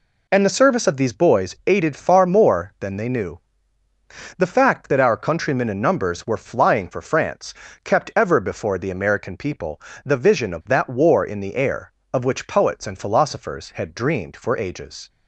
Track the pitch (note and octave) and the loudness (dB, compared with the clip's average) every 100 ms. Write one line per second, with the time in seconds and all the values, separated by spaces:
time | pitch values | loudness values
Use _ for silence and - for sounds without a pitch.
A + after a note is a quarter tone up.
0 | _ _ _ G3 G3 - C4+ A#3+ - C3+ | _ _ _ 2 2 4 4 4 -2 0
1 | C3 - E3+ A2 F#2 - - G3 D#3+ C3+ | -2 2 4 4 0 -6 0 2 0 -2
2 | - F#3 F3+ G3 F3 F2+ F#2 _ G2 G2 | 4 4 6 4 4 2 -2 _ -8 -6
3 | A#2+ B2+ F2+ D2 _ _ _ _ _ _ | -4 -4 -6 -10 _ _ _ _ _ _
4 | _ - - - F3+ - C4+ - - C#3 | _ -20 -20 -4 0 4 2 2 0 2
5 | C3 G#2+ - E3 - C3 A#2 G2 C3+ F3+ | 4 2 -2 -2 -2 -2 -2 0 -2 0
6 | F#2 E2+ - G#2 - A#2 E3+ C3 F2 - | -2 -4 -4 -6 -6 0 2 2 -2 -12
7 | - D#3 G2 - - - - - - - | -2 -2 -2 -6 -18 -20 -20 -18 -2 -2
8 | - - G#3+ D3 G2 - A2 F#2+ F#2+ F#2 | 0 -2 2 0 0 -6 -4 -4 -4 -4
9 | G2+ G2+ - F2 C#3+ D3 D#2+ D2+ - - | -2 -2 -4 -10 -10 -8 -10 -12 -18 -18
10 | - C3+ D#3 F#3 A2 E2 - C3+ - B2 | -4 2 2 2 -2 -6 -2 -2 0 2
11 | E3 A#2 F2 G2+ G2 - C3 D2 - _ | 4 4 0 -6 -6 -4 -4 -4 -10 _
12 | _ C3+ B2+ A#2+ - G3+ D#3+ - A2 F#2+ | _ -4 -2 -4 -2 0 0 -2 -12 -10
13 | G#2+ A2+ D3+ - - C#2 - - F#2 - | -2 0 0 -4 -10 -12 -12 -10 -10 -4
14 | B2+ D3 D2 - - A#2+ F#2+ - D2 - | -4 -4 -8 -10 -6 -4 -4 -8 -16 -18
15 | - _ | -20 _